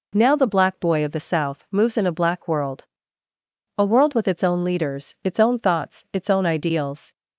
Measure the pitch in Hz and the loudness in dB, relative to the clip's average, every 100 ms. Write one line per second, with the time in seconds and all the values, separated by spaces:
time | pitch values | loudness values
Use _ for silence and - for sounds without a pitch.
0 | _ 202 240 285 247 196 185 - 175 156 | _ 2 2 2 2 2 0 0 0 0
1 | 151 151 - 170 143 139 _ 196 233 226 | 0 -4 -2 -2 -2 -6 _ 0 0 2
2 | 185 165 170 175 - 156 139 135 _ _ | -2 0 -2 -2 -4 -2 -2 -8 _ _
3 | _ _ _ _ _ _ _ - 202 233 | _ _ _ _ _ _ _ -2 2 4
4 | 302 247 202 - 180 180 180 180 147 139 | 4 2 -2 0 0 0 -2 -2 -2 -4
5 | - - - - 226 247 196 170 - - | -10 -8 -4 2 2 2 0 0 -4 -14
6 | _ 190 - 190 180 160 165 160 139 143 | _ -6 0 0 0 0 -2 -2 -4 -8
7 | - _ _ | -16 _ _